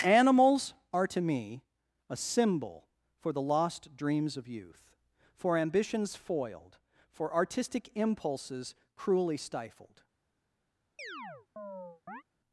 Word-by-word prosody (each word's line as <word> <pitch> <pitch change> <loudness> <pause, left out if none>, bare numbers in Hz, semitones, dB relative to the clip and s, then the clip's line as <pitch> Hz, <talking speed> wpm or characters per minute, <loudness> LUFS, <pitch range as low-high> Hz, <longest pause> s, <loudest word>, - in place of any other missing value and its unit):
Animals 255 +6 +7 0.2
are 180 +2 +2
to 185 -1 -2
me 130 -7 -3 0.5
a - - -7
symbol 160 - 0 0.3
for 165 - -2
the 140 -2 -3
lost 155 +2 -1
dreams 145 +1 -1
of 135 -3 -11
youth, 105 -9 -15 0.4
for 170 -3 +1
ambitions 200 +5 0
foiled, 115 - -7 0.3
for 155 -1 -5
artistic 205 +9 -2
impulses 145 - -3 0.2
cruelly 185 -6 +1
stifled. - - -11
165 Hz, 95 wpm, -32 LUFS, 135-200 Hz, 0.5 s, Animals